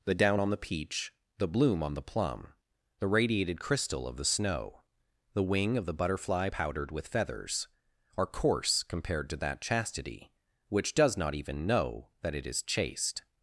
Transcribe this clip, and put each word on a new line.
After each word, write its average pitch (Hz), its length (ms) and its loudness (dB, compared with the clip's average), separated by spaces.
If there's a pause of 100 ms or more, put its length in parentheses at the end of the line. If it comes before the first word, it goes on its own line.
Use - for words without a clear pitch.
The 95 100 2
down 101 260 6
on 101 120 2
the 101 60 0
peach, - 560 -6 (260)
the 98 100 2
bloom 101 340 4
on 73 120 -2
the 71 80 -6
plum, 69 500 -4 (460)
the 101 80 -2
radiated 101 540 2
crystal 71 460 -2
of 62 100 -8
the 69 80 -6
snow, 80 560 -2 (540)
the 101 80 2
wing 98 340 2
of 95 100 -2
the 85 80 -4
butterfly 92 540 0
powdered 76 460 -4
with 76 160 -6
feathers, - 600 -4 (480)
are 95 100 2
coarse - 580 0
compared 80 460 -2
to 80 80 -2
that 73 240 -4
chastity 69 680 -4 (440)
which 101 200 2
does 139 220 6
not 78 180 0
even 73 340 -4
know 67 400 0 (140)
that 80 120 -2
it 69 120 -4
is - 160 -4
chaste. - 600 -4 (200)